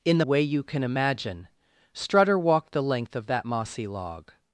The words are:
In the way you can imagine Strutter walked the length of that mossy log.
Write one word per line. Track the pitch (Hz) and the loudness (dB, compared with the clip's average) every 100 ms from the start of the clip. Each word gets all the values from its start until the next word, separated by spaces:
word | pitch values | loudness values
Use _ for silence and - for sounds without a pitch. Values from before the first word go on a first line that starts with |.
In | 165 165 | 2 2
the | |
way | 143 143 | 4 2
you | 147 147 | 2 -2
can | 135 147 | -2 -4
imagine | 127 135 135 135 113 90 90 _ _ _ _ | -2 0 0 -2 -6 -10 -14 _ _ _ _
Strutter | - - 202 196 196 | -14 2 4 6 4
walked | 170 156 - | 4 2 0
the | 151 | -2
length | 139 123 117 123 | 0 -2 -2 -8
of | 110 | -2
that | 123 | -4
mossy | 117 117 110 - 104 | -2 -4 -6 -8 -8
log. | 101 90 82 - _ _ | -8 -8 -12 -18 _ _